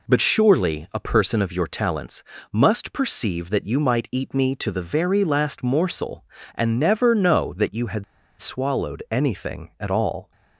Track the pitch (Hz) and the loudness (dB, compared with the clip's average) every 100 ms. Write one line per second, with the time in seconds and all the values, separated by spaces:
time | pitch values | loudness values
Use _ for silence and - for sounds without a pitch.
0 | - 123 - - 214 147 90 76 76 110 | 2 2 4 4 6 6 4 -2 -6 -8
1 | - 113 98 110 95 85 82 - 98 78 | 2 2 2 0 0 0 -2 -2 -2 -2
2 | 71 - - - - 107 143 226 - - | -6 -12 -12 -20 -4 4 4 4 -4 -4
3 | 262 - 107 85 85 101 95 131 143 120 | -2 0 0 -2 -2 -4 0 0 0 0
4 | - 127 131 135 131 135 - 90 85 151 | -2 -6 -2 0 0 -2 -4 -4 -2 -2
5 | 180 202 185 147 151 - 123 139 180 - | 0 0 2 0 -2 -2 0 0 0 -2
6 | - - _ - - - 117 117 156 214 | -4 -8 _ -20 -16 -2 0 2 2 2
7 | 247 226 180 117 71 87 104 107 117 107 | 2 4 4 2 0 -2 -2 0 -4 -4
8 | 101 _ _ - - - 135 127 78 73 | -8 _ _ -6 -4 -2 -2 -2 -2 -6
9 | - 117 143 92 - 78 78 _ 98 98 | -4 0 0 -2 -6 -8 -12 _ -2 0
10 | 104 92 - _ _ | 0 -4 -12 _ _